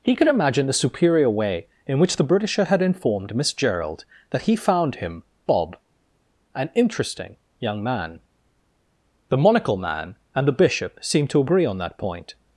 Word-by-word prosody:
He 255 - +3
could 330 - +4
imagine 140 - +3
the 135 - -1
superior 160 +4 +3
way 105 -6 -2 0.2
in 135 0 -1
which 180 0 +4
the - - +2
Britisher 200 +2 +2
had 190 +1 +2
informed 110 - -1
Miss 140 +2 +1
Gerald - - -3 0.3
that 130 - -3
he 220 - +3
found 180 - +1
him 85 -1 -10 0.2
(Bob) - - 0 0.8
an 130 +5 -4
"interesting 235 -2 -1 0.2
young 105 0 -5
man." 85 -10 -5 1.1
The 130 - +2
monocle 210 - +4
man 85 0 -6 0.2
and 135 +1 0
the 145 - +1
bishop 180 -4 +2
seemed 145 -4 +1
to 145 +1 +3
agree 170 +4 +3
on 95 - -4
that 85 -2 -8
point. 85 -5 -8
140 Hz, 165 wpm, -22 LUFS, -, 1.1 s, could